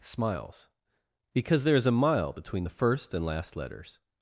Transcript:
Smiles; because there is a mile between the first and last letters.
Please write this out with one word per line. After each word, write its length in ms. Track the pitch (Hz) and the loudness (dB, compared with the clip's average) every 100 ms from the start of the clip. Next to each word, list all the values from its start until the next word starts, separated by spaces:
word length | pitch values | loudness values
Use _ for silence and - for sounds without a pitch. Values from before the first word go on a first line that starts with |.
Smiles; 680 | - - 113 87 - - - _ _ _ _ _ _ | -10 -4 -2 -4 -8 -16 -20 _ _ _ _ _ _
because 320 | - - 160 | -4 2 2
there 120 | 143 | 4
is 100 | 143 | 4
a 60 | 123 | 6
mile 420 | 120 147 143 76 | 4 4 2 0
between 320 | - - 95 | -6 -6 -4
the 80 | 87 | -4
first 440 | - 120 139 - | 0 0 0 -4
and 120 | 87 82 | -4 -2
last 300 | 78 80 - | -4 -6 -8
letters. 420 | 64 - - - _ _ | -10 -10 -16 -20 _ _